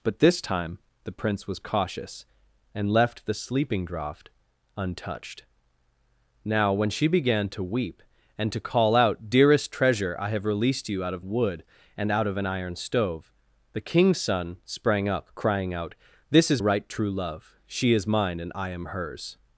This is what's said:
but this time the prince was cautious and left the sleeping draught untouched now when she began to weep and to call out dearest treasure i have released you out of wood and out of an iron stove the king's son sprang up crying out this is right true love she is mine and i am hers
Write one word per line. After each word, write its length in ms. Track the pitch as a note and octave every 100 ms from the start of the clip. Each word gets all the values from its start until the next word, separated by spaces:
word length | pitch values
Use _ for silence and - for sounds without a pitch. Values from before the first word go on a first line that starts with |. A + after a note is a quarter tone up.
but 160 | A2+ -
this 220 | D#3+ F3
time 380 | - F#2 E2+ F#2 _ _
the 80 | -
prince 360 | - A2 G2+ -
was 120 | F#2+
cautious 640 | - G#2+ F#2 - - - - _ _ _ _
and 160 | G#2 G#2
left 340 | G#2+ A#2+ -
the 80 | -
sleeping 520 | G#2 - C3 C#3+ G2+
draught 440 | E2+ E2 D2+ D#2 - _ _ _ _ -
untouched 680 | F#2+ F2 - C2 - - _ _ _ _ _ _ _ _ _ _
now 280 | G#2 G#2+ G#2
when 160 | G2 G#2+
she 180 | - D#3
began 420 | F3 B2+ G#2+ G#2
to 140 | -
weep 380 | F#2 A#2+ G2+ - _ _ _ -
and 140 | G#2+
to 80 | A2
call 360 | - A#2+ A2
out 340 | A#2+ A#2 - A2
dearest 420 | B2 C#3+ D3 -
treasure 440 | - C3 A2 F#2 -
i 100 | G2+
have 160 | G#2+
released 440 | G#2+ G#2 B2 B2+ -
you 140 | F#2+
out 100 | F2+
of 120 | F2+
wood 400 | F#2 A2+ A2 E2 - _ _ -
and 140 | G#2+
out 160 | G#2 G#2
of 100 | G2
an 80 |
iron 300 | G2 F#2+ F2+
stove 560 | F2 - B2+ G2+ D#2+ _ _ _ _ _
the 80 | A2
king's 400 | - E3 F#3+ F3
son 360 | - F#2+ E2+ F2
sprang 440 | - - A#2 G2+ G2+
up 240 | F2+ -
crying 400 | - A2+ G2+ F#2
out 220 | F2 E2 - _ _ _
this 220 | D3+ E3
is 100 | C3+
right 320 | G#2 G#2 -
true 220 | - G#2
love 460 | F#2+ F2 D2+ - _ _
she 260 | - B2+
is 140 | A2 G2
mine 320 | G#2+ F#2+ E2+
and 140 | E2+
i 140 | G2 F#2
am 180 | F2+ F2
hers 520 | F#2+ D#2+ B1+ - - _